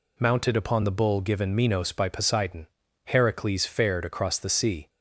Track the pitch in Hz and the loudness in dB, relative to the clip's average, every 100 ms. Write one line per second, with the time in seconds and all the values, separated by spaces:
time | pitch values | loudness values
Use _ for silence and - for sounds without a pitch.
0 | _ _ 120 123 123 110 - 113 104 95 | _ _ 2 2 2 0 0 0 2 2
1 | 110 101 98 101 98 101 120 95 87 - | 2 2 0 0 0 2 2 0 -2 -2
2 | 95 - 107 110 95 82 80 _ _ _ | -4 -2 -2 0 -2 -8 -16 _ _ _
3 | - 131 117 - 107 95 - - 110 90 | 0 2 2 0 -4 -2 -4 0 0 0
4 | 85 - 95 - 98 - 113 85 - _ | -4 -4 -4 -2 -4 -2 -2 -4 -10 _